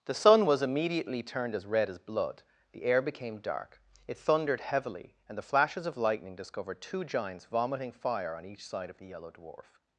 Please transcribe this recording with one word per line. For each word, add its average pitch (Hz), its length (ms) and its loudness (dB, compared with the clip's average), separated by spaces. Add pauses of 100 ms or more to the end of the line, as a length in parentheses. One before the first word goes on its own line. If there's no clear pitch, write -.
The - 100 -2
sun 214 320 10
was 143 160 6
immediately 139 600 -2
turned 120 320 -4
as 98 120 -4
red 104 240 2
as 90 80 -10
blood, 98 460 -4 (280)
the - 120 -12
air 123 180 4
became 120 400 -8
dark, 71 400 -6 (260)
it 120 80 -6
thundered 151 460 2
heavily, 131 560 -4 (100)
and 107 100 -8
the 101 40 -4
flashes 147 440 0
of 151 120 -6
lightning 107 400 -2
discovered 92 420 -8
two 190 240 -8
giants 101 400 -6
vomiting 127 480 -2
fire 98 420 -4
on 82 120 -10
each 101 200 -14
side 92 240 -8
of - 80 -16
the 95 100 -16
Yellow 85 240 -12
Dwarf. - 480 -18 (180)